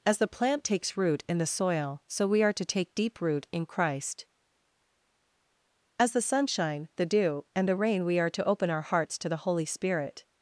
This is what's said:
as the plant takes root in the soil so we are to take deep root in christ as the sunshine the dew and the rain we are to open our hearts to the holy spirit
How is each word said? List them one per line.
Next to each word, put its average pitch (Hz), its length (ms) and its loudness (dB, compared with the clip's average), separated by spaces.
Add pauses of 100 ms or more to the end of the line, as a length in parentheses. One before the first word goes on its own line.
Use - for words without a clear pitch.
as 208 140 2
the 214 100 2
plant 269 360 -2
takes - 340 -2
root 170 320 0
in 175 80 0
the 165 80 0
soil 156 640 -2
so - 180 0
we 208 160 4
are 208 120 4
to 185 100 -4
take - 300 -2
deep 226 260 -2
root 151 320 0
in 165 140 -4
christ 147 600 -4 (1700)
as 240 140 4
the 240 100 0
sunshine 165 760 -2
the 180 80 2
dew 165 400 2 (100)
and 190 120 2
the 185 80 2
rain 196 300 0
we 175 140 2
are 170 100 2
to - 160 -4
open 196 240 2
our 156 140 -2
hearts 165 360 -2
to 170 100 -4
the 156 140 -4
holy 175 220 0
spirit 170 600 -4 (140)